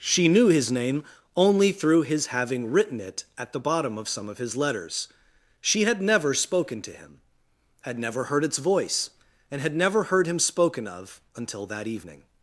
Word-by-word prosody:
She 175 -2 +4
knew 220 +8 +7
his 145 - +4
name 125 +4 -2 0.3
only 200 +2 +5
through 165 -3 +3
his 150 -1 -1
having 125 -2 -3
written 130 - +1
it 95 -2 -9
at - - -10
the - - -4
bottom 155 -7 -2
of 110 0 -10
some 105 -2 -5
of 105 - -12
his 120 -2 -6
letters; 145 +2 -3 0.5
she 210 +1 +3
had 230 -2 +1
never 195 -9 +3
spoken 155 - -1
to - - -10
him, 70 -1 -21 0.6
had 120 -1 -9
never 115 +3 -4
heard 145 +4 0
its 145 -2 -1
voice, 190 +8 0 0.4
and 140 -1 -7
had 160 +1 -3
never 190 +5 +2
heard 185 0 +3
him 170 0 -3
spoken 165 -9 +2
of 95 +2 -15 0.2
until 110 -3 -9
that 105 0 -8
evening. 90 -10 -10
140 Hz, 190 wpm, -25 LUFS, 115-175 Hz, 0.6 s, knew